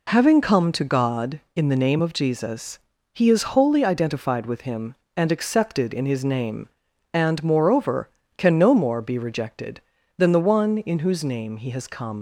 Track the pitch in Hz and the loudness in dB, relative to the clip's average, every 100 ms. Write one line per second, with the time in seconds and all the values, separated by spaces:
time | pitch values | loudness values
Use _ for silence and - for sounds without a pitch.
0 | - 226 277 311 - 196 170 - 139 131 | 0 4 6 4 4 2 2 -2 -2 0
1 | 120 117 120 151 _ - 147 131 131 151 | 0 -2 -6 -8 _ -2 0 2 2 0
2 | 165 - 135 120 113 113 - - _ _ | -2 -2 -4 -4 -8 -8 -12 -18 _ _
3 | _ - 233 220 - 262 285 294 214 175 | _ 0 4 4 2 2 4 2 0 0
4 | 160 143 - 120 110 120 135 113 113 - | -2 -2 -2 -4 -4 -8 -6 -8 -8 -14
5 | _ - 165 160 - 226 220 - 117 117 | _ -4 -2 -2 0 -2 0 -2 -4 -2
6 | 135 135 135 131 113 110 107 _ _ _ | -2 -2 -2 -2 -4 -8 -14 _ _ _
7 | _ 170 160 160 160 156 160 277 175 127 | _ -2 0 0 0 2 4 2 0 -6
8 | 117 _ _ - 180 160 196 269 131 117 | -8 _ _ 0 2 6 6 4 2 -2
9 | 110 123 117 113 110 - 117 - _ _ | -4 -6 -4 -6 -6 -8 -14 -14 _ _
10 | _ - 180 170 180 214 214 214 208 165 | _ 0 2 4 4 2 2 -2 -2 -2
11 | 175 175 147 117 110 110 123 127 - - | -2 -2 -4 -6 -8 -8 -8 -8 -10 -10
12 | 117 107 | -8 -6